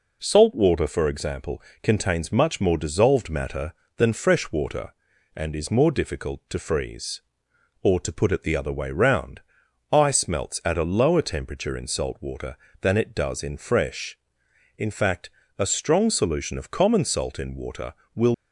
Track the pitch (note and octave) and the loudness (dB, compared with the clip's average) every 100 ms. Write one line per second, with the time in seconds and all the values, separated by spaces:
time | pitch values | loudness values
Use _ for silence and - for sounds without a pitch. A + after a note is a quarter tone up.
0 | _ _ - G3+ A3+ D#3 F#2+ E2 D#2 - | _ _ 4 6 6 6 4 4 0 0
1 | D2+ C#2+ D2+ C#2 - C#2 - _ - C#3+ | 0 0 -6 -6 -8 -10 -12 _ 0 2
2 | - E2+ D#2+ A2 D#3+ - F#2 E2 D#2 D#2 | 0 -2 0 0 0 0 0 2 0 2
3 | A#2+ C#3 F#2 D#2 C2+ C#2 D2+ _ _ - | 4 4 0 -6 -4 -6 -8 _ _ 0
4 | A#2 A2 - F3+ - D#2 C#2 - G#1+ _ | 0 2 0 0 0 -4 -4 -6 -10 _
5 | _ _ _ - D#2 D2+ D2+ A2 D#3+ C3 | _ _ _ -8 -6 -6 0 4 4 2
6 | D#2 C#2 D2 C#2 _ F2+ - D#2 A#1+ A1+ | -4 -6 -8 -8 _ -8 -2 -2 -2 -10
7 | - - _ _ _ _ _ _ G#2 F2+ | -12 -12 _ _ _ _ _ _ 2 2
8 | - - G#2 F#2 - D2+ C#2 C#2 C2+ C#2+ | 0 0 0 0 -2 -2 -2 -6 -6 0
9 | C3 G#2+ B1+ B1+ _ _ _ _ _ D3 | 2 2 -4 -18 _ _ _ _ _ 4
10 | D3 C3 - D#2 - - F2 E2 E2 G2 | 4 2 0 -4 -4 -4 -2 0 0 2
11 | C#3 F3 - D2 C2 C#2+ D2 B1+ C2+ - | 2 2 0 -6 -8 -8 -6 -6 -6 -4
12 | C2+ - C#2 C2 C2 - _ _ F#2+ G2+ | -4 -6 -10 -8 -10 -12 _ _ 0 0
13 | - - C#2+ C2 C#2+ D2 - A#2+ C#2 - | 0 -2 -4 -4 -8 -8 0 0 0 -6
14 | - - _ _ _ _ _ _ G#2+ - | -12 -14 _ _ _ _ _ _ -6 0
15 | G2+ F2 - _ _ - G2 - - E3+ | -2 -2 -8 _ _ -4 -2 -2 2 2
16 | A3+ - F#2 D2 - C2+ - - G3 A#3 | 4 2 0 -2 -4 -8 -8 2 4 4
17 | - - B1+ - C2+ C2 B1 B1 B1+ - | 0 -2 -4 -6 -8 -8 -10 -8 -12 -12
18 | _ - A#2+ A#2 _ | _ 0 2 2 _